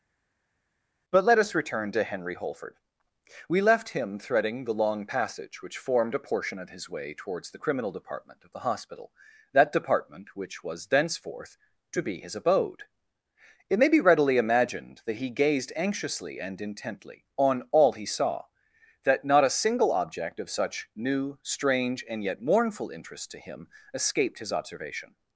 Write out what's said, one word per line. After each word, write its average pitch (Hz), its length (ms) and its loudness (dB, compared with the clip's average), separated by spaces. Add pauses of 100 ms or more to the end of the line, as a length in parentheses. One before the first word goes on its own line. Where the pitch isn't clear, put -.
(1120)
But 190 140 6
let 233 140 8
us 208 160 2
return 110 380 -2
to 110 100 4
Henry 90 320 -4
Holford. - 420 -10 (720)
We 180 120 2
left 220 300 4
him 104 280 -4
threading 117 460 -2
the 113 100 -2
long 107 300 0
passage - 580 -6
which 90 160 -12
formed 117 360 0
a 139 40 -2
portion 101 400 -4
of 90 100 -12
his 92 200 -14
way 76 260 -8
towards 90 360 -10
the - 80 -16
criminal 123 340 -4
department - 500 -12
of - 100 -20
the 95 80 -12
hospital, - 520 -6 (400)
that 143 180 6
department 101 640 -2
which 95 300 -10
was 87 220 -8
thenceforth 135 680 -2 (360)
to 131 100 -2
be 98 180 -6
his 90 140 -12
abode! 156 500 0 (840)
It 196 100 2
may 269 80 6
be 311 140 6
readily 151 360 6
imagined 110 680 0
that 110 120 -4
he 127 140 -4
gazed 139 460 0
anxiously 98 640 -4
and 95 200 -8
intently 104 640 -10 (120)
on 131 340 2
all 143 220 8
he 107 120 -10
saw, - 420 -4 (580)
that 135 180 4
not 143 220 6
a 127 60 4
single 226 420 2
object 85 480 -4
of 92 100 -8
such - 460 -4
new, 139 440 -4
strange, 127 680 0
and 110 160 -6
yet 95 160 -2
mournful 185 500 0
interest 76 400 -14
to - 80 -14
him 73 300 -14 (260)
escaped - 440 -2
his 104 120 -10
observation. 78 640 -8 (220)